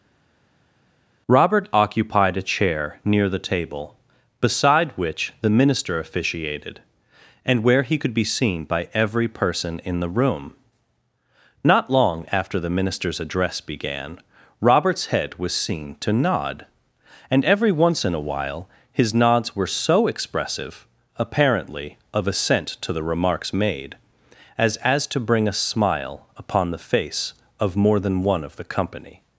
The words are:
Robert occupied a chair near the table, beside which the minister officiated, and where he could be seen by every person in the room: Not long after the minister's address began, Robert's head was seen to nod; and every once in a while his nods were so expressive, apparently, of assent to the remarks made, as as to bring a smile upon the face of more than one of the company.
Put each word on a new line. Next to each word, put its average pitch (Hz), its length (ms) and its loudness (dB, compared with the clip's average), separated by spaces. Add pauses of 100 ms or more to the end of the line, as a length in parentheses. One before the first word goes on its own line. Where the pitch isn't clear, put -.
(1300)
Robert 180 460 2
occupied 104 640 2
a 95 60 -4
chair 76 600 -2
near 104 260 2
the 90 100 -2
table, 76 580 -6 (440)
beside 143 540 2
which 82 460 -4
the 110 80 2
minister 113 500 4
officiated, 78 840 -6 (640)
and 123 200 2
where 123 180 6
he 135 160 0
could 135 160 -2
be 110 120 2
seen 87 400 -2
by 85 280 -2
every 110 340 0
person 87 580 -2
in 87 160 -2
the 87 80 -2
room: 85 460 -2 (1080)
Not 185 260 0
long 95 420 2
after 95 280 -2
the 85 100 -4
minister's 90 500 -2
address 85 400 -2
began, 71 600 -10 (420)
Robert's 147 460 2
head 80 300 -2
was 87 180 -4
seen 76 460 -6
to 104 120 0
nod; 110 540 -2 (640)
and 131 120 4
every 202 280 4
once 165 340 2
in 90 80 2
a 80 80 -2
while 71 480 -6 (240)
his 113 220 2
nods 117 400 4
were 95 180 0
so 196 340 2
expressive, - 800 -6 (320)
apparently, 92 800 0 (160)
of 98 140 0
assent 98 400 0 (160)
to 92 100 -4
the 80 100 -2
remarks 82 480 0
made, 87 460 -2 (600)
as 113 180 2
as 139 300 0
to - 120 -4
bring 110 300 2
a 95 100 -4
smile 76 680 -2 (100)
upon 90 320 0
the 85 160 -6
face - 480 -2 (260)
of 98 160 0
more 104 240 4
than 92 240 0
one 95 200 2
of - 140 -12
the 87 80 -12
company. - 580 -6 (160)